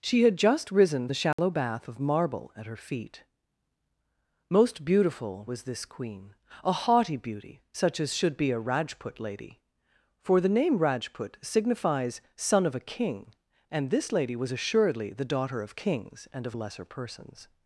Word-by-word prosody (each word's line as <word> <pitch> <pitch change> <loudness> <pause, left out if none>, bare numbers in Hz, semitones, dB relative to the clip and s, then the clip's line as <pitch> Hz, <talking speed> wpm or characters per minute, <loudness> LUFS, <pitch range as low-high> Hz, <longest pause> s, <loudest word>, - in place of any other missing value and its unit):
She 245 -2 +4
had 235 -4 +7
just 220 - +3
risen 160 -11 +5
the 140 - -3
shallow 160 +5 +2
bath 125 -10 -3
of 125 +1 -12
marble 150 +4 0
at 110 0 -13
her 115 0 -10
feet. - - -10 1.3
Most 220 -3 +4
beautiful 140 - +1
was 125 -1 -8
this 125 -4 -7
Queen, 100 -5 -12 0.3
a 185 - +3
haughty 230 - +3
beauty 110 -3 -11
such 175 -2 0
as 150 -4 -1
should 165 -8 +1
be 145 -3 +1
a 120 -2 -1
Rajput 130 +3 -4
lady; 105 -2 -10 0.6
for 185 -1 +4
the 190 - +3
name 250 - +3
"Rajput" 135 - -2
signifies 180 - 0 0.2
Son 195 -4 +4
of 155 - -1
a 125 - -4
King, 115 - -6 0.4
and 145 -4 -3
this 295 - 0
lady 125 -3 -1
was 130 +1 -4
assuredly 125 - +1
the 140 -1 -6
daughter 130 -5 -2
of 105 - -12
Kings - - -5
and 130 -2 -9
of 120 -1 -7
lesser 105 -5 -9
persons. 120 +2 -13
140 Hz, 165 wpm, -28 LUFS, 120-190 Hz, 1.3 s, had